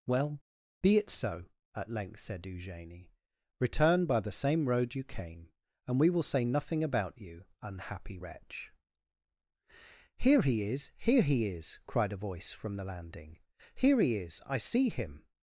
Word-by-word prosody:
"Well, 140 +4 -1 0.4
be 195 +3 +5
it 210 -1 0
so," 90 -8 +2 0.3
at - - -8
length 105 -5 -8
said 95 -6 +1
Eugénie; 90 -2 -14 0.5
"return 155 +8 +3
by 115 - +1
the 105 -1 -7
same 145 - +3
road 125 0 -1
you 135 - -5
came, 85 - -14 0.3
and 125 +1 -1
we 160 +4 +5
will 175 -2 -1
say 135 -4 +3
nothing 145 +5 -2
about 130 -4 -3
you, 90 -4 -17 0.2
unhappy 95 -1 -12
wretch." 90 -1 -13 1.4
"Here 270 0 +4
he 120 - 0
is, 130 +7 -1
here 240 +1 +3
he 135 -7 0
is!" 85 -5 -3
cried 105 -1 -2
a - - -6
voice 95 -3 -1
from 105 -2 -9
the 100 - -8
landing; 85 -4 -13 0.4
"here 270 -1 +3
he 120 - +2
is! 85 -5 -2
I 135 -1 -3
see 245 - +5
him!" 85 - -9
115 Hz, 165 wpm, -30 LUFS, 90-145 Hz, 1.4 s, be